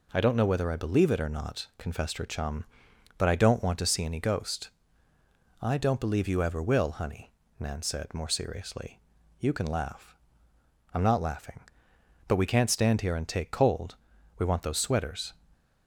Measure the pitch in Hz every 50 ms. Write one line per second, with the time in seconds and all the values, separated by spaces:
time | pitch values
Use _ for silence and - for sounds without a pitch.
0 | _ _ - 92 90 123 123 117 107 98 92 87 90 85 82 82 - 80 92 147
1 | 185 160 110 82 80 76 76 76 73 73 73 - - - _ - - 90 82 -
2 | 80 78 - - 80 - - - 80 76 76 76 - _ _ - - _ _ _
3 | _ _ _ _ 95 87 87 87 110 110 120 - - 90 85 - 87 - - -
4 | 85 82 82 78 - 110 101 92 - - - - - - _ _ _ _ _ _
5 | _ _ _ _ _ _ _ _ _ _ _ _ - 113 139 143 135 139 135 123
6 | - 110 104 104 95 98 92 90 87 85 85 80 80 101 135 127 85 73 71 -
7 | 85 71 71 - - - _ _ _ _ _ - - 73 69 76 80 - - 73
8 | 73 - - 82 78 76 - - - - - - - - - - - - - _
9 | _ _ _ _ _ _ _ _ - 135 143 - 92 78 78 82 69 69 - -
10 | - - - _ _ _ _ _ _ _ _ _ _ _ _ _ _ _ - 82
11 | 90 107 117 98 82 80 71 - - - - - - - _ _ _ _ _ _
12 | _ _ _ _ - - 101 92 95 - - 120 120 110 - - 113 113 113 104
13 | - 90 85 80 80 - - 92 78 - - - 135 120 80 82 87 90 - _
14 | _ _ - - _ - _ - 92 87 90 85 - 78 76 - - - 131 107
15 | 80 69 80 - - - - _ _ _ - _ _ _ _ _ _